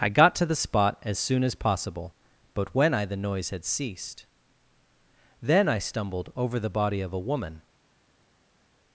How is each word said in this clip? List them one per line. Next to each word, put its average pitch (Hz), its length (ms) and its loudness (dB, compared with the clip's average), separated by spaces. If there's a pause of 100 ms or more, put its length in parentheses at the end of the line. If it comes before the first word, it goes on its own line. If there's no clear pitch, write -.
I 107 60 2
got 151 280 8
to 170 100 2
the 156 80 0
spot 104 480 2
as 104 160 -4
soon 127 240 0
as 127 100 0
possible, 87 600 -4 (400)
but 98 160 -2
when 151 220 4
I 107 120 0
the 98 120 -4
noise 98 320 -2
had 92 160 -6
ceased. - 580 -8 (1200)
Then 175 240 4
I 117 120 0
stumbled 101 580 -4
over 123 200 -2
the 107 120 -2
body 101 320 0
of 90 120 -4
a 95 60 -2
woman." 92 440 -6 (1300)